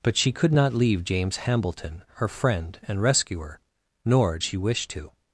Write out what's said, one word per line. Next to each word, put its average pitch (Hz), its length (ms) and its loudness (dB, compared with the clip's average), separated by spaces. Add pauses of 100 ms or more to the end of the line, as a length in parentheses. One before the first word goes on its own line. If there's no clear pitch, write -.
But 117 140 2
she - 140 2
could 160 200 2
not 139 220 4
leave 113 300 2
James 92 340 -2
Hambleton, 90 640 -4 (120)
her 113 120 -4
friend 87 600 -2
and 101 160 -2
rescuer, 101 560 -2 (440)
nor 113 380 2
she - 160 -4
wish 107 300 -2
to. 80 240 -12 (220)